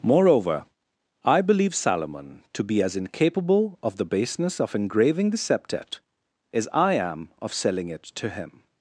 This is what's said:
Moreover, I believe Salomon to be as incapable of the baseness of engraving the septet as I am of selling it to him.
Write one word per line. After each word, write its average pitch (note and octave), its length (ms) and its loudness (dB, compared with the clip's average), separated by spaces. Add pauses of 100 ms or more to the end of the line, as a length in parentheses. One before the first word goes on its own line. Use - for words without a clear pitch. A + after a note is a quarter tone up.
Moreover, A#2 600 4 (580)
I D#3+ 180 4
believe G3 340 2
Salomon D2 680 -4 (120)
to A#2 100 -4
be G#2 180 0
as F#2+ 160 0
incapable F3 840 0
of G#2+ 160 -4
the F#2+ 80 -2
baseness A#2 560 -2
of A#2 160 -2
engraving C3 540 2
the G#3 60 -4
septet - 640 -4 (560)
as A2+ 180 -2
I F3+ 220 2
am E2+ 360 -4 (120)
of A2 100 -8
selling F#2 360 -2
it D#2+ 160 -10
to - 260 -8
him. - 380 -12 (140)